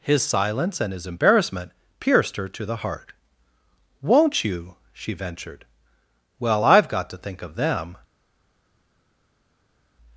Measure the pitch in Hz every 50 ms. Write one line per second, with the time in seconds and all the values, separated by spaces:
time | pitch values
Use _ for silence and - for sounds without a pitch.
0 | _ - 147 139 143 - - 101 98 104 107 120 156 202 - - 113 98 95 90
1 | 85 92 85 87 143 185 226 220 - - - 90 87 87 _ _ _ _ _ _
2 | - - - - - - - - 95 92 - - 107 95 113 110 - 101 82 -
3 | - - - _ _ _ _ _ _ _ _ _ _ _ _ _ _ _ _ _
4 | 135 147 226 285 330 294 - - - 107 92 85 85 92 - _ _ _ _ -
5 | - - 101 78 98 90 85 - - 82 73 - - _ _ _ _ _ _ _
6 | _ _ _ _ _ _ _ _ 120 117 110 107 107 127 165 214 170 131 - 95
7 | 90 - - 90 - 104 92 90 90 82 78 90 131 160 135 90 82 85 87 -
8 | _ _ _ _ _ _ _ _ _ _ _ _ _ _ _ _ _ _ _ _
9 | _ _ _ _ _ _ _ _ _ _ _ _ _ _ _ _ _ _ _ _
10 | - - -